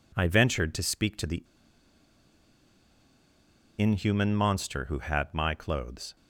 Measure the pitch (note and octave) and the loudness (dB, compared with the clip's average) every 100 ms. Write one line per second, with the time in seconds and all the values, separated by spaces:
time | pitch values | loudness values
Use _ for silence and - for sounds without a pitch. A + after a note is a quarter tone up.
0 | _ - F2 G#2 B2 - E2 - F2+ - | _ -2 4 6 4 2 -2 -2 -6 -2
1 | G#2+ - D#2+ E2+ - _ _ _ _ _ | -2 -2 -6 -6 -8 _ _ _ _ _
2 | _ _ _ _ _ _ _ _ _ _ | _ _ _ _ _ _ _ _ _ _
3 | _ _ _ _ _ _ _ - G#2+ G#2 | _ _ _ _ _ _ _ 0 2 2
4 | G#2+ G2+ G2+ G#2 G#2 G2 - C#2 - C#2 | 2 2 2 2 2 0 -4 -6 -4 -6
5 | - D2+ D2 D#2+ D#2+ D#2 - D2+ A#1+ A#1+ | -2 -2 -2 -2 -2 -4 -4 -4 -6 -12
6 | - - | -16 -16